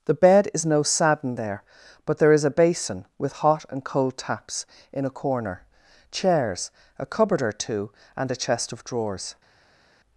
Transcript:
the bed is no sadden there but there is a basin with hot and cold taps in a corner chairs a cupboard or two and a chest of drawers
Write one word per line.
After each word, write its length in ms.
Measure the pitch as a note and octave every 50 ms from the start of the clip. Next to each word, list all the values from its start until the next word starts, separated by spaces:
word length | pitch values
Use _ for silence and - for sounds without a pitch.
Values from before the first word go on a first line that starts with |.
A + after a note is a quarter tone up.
| _
the 80 | - D#3
bed 340 | - - F3+ F#3+ G3+ G3+ - -
is 120 | F3+ E3
no 160 | D#3+ D3+ D3
sadden 540 | D3 - - - F3 D#3 D3+ - - B2+ B2
there 280 | A#2 A2+ G#2 G2 G2+ _ _ _ - - - - _ _
but 120 | - D3+
there 160 | - E3 D3+ D#3
is 100 | D3+ D3
a 80 | C#3+
basin 540 | C3+ - E3+ E3+ F3 - - - G2+ F#2 - _ _ _
with 240 | C#3 C#3 - - -
hot 220 | D3+ D#3 D#3 - -
and 160 | C3 C3+ -
cold 320 | - - C#3+ C3 C3 -
taps 480 | - - - A#2 G#2+ _ - - - - _ - - - _
in 140 | - C#3 C#3
a 100 | C3 -
corner 460 | - - C#3+ C3 B2 A2+ G2+ F2+ - _ _ _ _ _ _ _ _ _ _
chairs 640 | - - - F#3+ F3 D#3 B2 G#2+ F2+ - - - _ _ _ _ _
a 100 | - C3
cupboard 360 | _ - - A3 G3+ G3+ C#3+ C3
or 100 | G#2+ G#2
two 380 | - - - A#2+ G2+ G2+ A2+ _ _ - _ _
and 160 | - C3+ B2
a 60 | B2+
chest 340 | - - - A#2+ A#2 - -
of 140 | B2 A2+ -
drawers 500 | - C3 A#2+ A2 G#2 F#2+ F2 - - - _ _ _ _ _ _ _ _ _ _ _ _ _ _ _ _